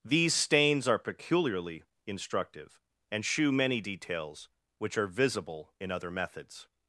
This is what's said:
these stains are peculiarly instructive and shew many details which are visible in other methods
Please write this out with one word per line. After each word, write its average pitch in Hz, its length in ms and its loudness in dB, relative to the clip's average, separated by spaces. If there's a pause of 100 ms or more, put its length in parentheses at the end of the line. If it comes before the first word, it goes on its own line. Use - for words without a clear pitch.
these 160 300 4
stains 147 540 4
are 113 100 4
peculiarly 95 840 -2 (240)
instructive - 760 -6 (300)
and 107 120 -2
shew 151 280 2
many 131 300 2
details 85 680 -8 (300)
which 104 200 -4
are 104 100 2
visible 90 680 -2
in 92 140 -6
other 87 180 -4
methods 87 600 -8 (180)